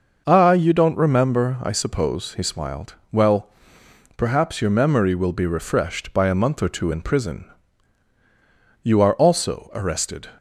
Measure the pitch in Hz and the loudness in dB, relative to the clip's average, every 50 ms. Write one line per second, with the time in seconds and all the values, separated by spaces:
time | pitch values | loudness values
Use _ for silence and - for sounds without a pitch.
0 | _ _ _ _ _ 143 170 190 180 180 180 180 160 170 165 170 165 160 - - | _ _ _ _ _ 2 4 6 6 6 4 4 4 2 4 4 2 2 2 0
1 | 156 156 131 123 127 131 123 123 123 127 131 123 - - 101 - - 104 - - | 0 2 4 2 2 2 0 0 0 -2 -4 -6 -6 -6 -4 -4 -6 -6 -4 -2
2 | 82 71 62 87 - - - - 90 - - 80 76 67 71 76 - - - _ | -2 -2 -2 -6 -8 -10 -8 -8 -8 -6 -6 -8 -8 -8 -8 -10 -12 -16 -18 _
3 | _ _ - 110 107 107 104 98 - _ _ _ _ _ _ - _ - - _ | _ _ 0 2 2 4 2 0 -2 _ _ _ _ _ _ -20 _ -20 -20 _
4 | _ _ _ - 120 117 127 143 160 160 - - 117 104 101 113 131 156 151 120 | _ _ _ -6 -4 -2 0 -2 -2 -2 -4 -4 -2 0 2 2 2 2 2 2
5 | 101 92 92 87 92 90 82 - 92 85 85 80 - - - 123 78 82 - - | 2 2 0 0 -2 -2 -2 -2 -2 -2 -2 -4 -4 -2 -2 -2 -2 -4 -8 -12
6 | - - - 95 95 95 92 92 110 139 156 - 104 90 - - - 85 78 82 | -14 -4 -2 0 2 2 2 0 0 -2 -2 -2 -4 -4 -4 -4 -4 -4 -4 -6
7 | - - 143 143 117 90 69 - - - - _ _ _ _ _ _ _ _ _ | -4 -2 -2 -2 -2 -4 -10 -12 -16 -20 -20 _ _ _ _ _ _ _ _ _
8 | _ _ _ _ _ _ _ _ _ _ _ _ _ _ _ _ _ 117 110 104 | _ _ _ _ _ _ _ _ _ _ _ _ _ _ _ _ _ 2 4 4
9 | 101 101 - - 143 175 170 - - 98 76 - - - - 110 98 90 78 - | 4 4 4 4 4 4 4 2 -4 -6 -8 -8 -12 -14 -10 -6 -4 -4 -4 -4
10 | - - - 78 - - - _ | -6 -8 -8 -14 -16 -18 -20 _